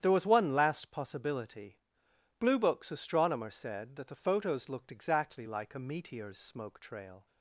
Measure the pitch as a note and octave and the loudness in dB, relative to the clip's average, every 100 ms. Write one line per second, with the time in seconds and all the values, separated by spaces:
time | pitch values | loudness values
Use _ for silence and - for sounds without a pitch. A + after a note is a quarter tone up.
0 | F#3+ F#3+ G3 A#3 F3 C3+ D3+ D3 - - | 6 4 8 6 6 4 4 2 -8 -8
1 | C3+ D3 C3 C#3 A2 A2 G2+ _ _ _ | -8 -6 -4 -4 -6 -12 -16 _ _ _
2 | _ _ _ _ A#3 C4+ G#3 B2+ - D3+ | _ _ _ _ 2 4 4 2 -6 -10
3 | - E3 E3+ C3+ G#2+ - A#2+ G2+ A2+ C#3 | 0 2 4 2 -4 -8 -8 -8 -10 -12
4 | C3 - G3 G3+ G3+ C#3 - C3 - A2 | -14 -4 0 0 0 -4 -4 -10 -10 -10
5 | - D#3 D3+ - A2+ A2 G#2+ C3+ C3 D#3+ | 0 0 0 -10 -8 -8 -8 -10 -8 -8
6 | - A#2+ G#2 F#2+ - A#2+ G#2+ - - G#2+ | -8 -10 -10 -12 -12 -10 -12 -12 -14 -12
7 | F#2+ F#2 _ _ | -12 -18 _ _